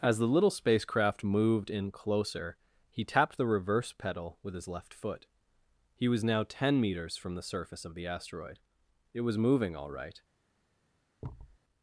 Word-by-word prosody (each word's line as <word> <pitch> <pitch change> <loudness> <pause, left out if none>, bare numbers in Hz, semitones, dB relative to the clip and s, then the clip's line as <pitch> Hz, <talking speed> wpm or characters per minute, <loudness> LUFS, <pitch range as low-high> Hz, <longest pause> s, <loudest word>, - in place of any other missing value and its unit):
As 120 -3 +5
the 115 0 +3
little 175 - +6
spacecraft 110 - +2
moved 105 +1 +3
in 100 -2 -3
closer, 105 +1 -3 0.3
he - - -5
tapped - - +3
the 130 - +2
reverse 105 +2 +1
pedal 85 -1 -7
with 100 -2 -9
his 90 0 -9
left 90 -1 -10
foot. - - -8 0.7
He 125 - 0
was 120 -3 +2
now 110 -1 +3
ten 135 +5 +2
meters 90 -6 -2
from 90 -1 -8
the 90 - -8
surface - - -7
of 85 - -12
the 85 +1 -9
asteroid. 90 0 -8 0.6
It 120 - -4
was 115 -3 0
moving, 110 - +3
all 70 0 -10
right. - - -10
105 Hz, 160 wpm, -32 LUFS, 90-115 Hz, 0.7 s, little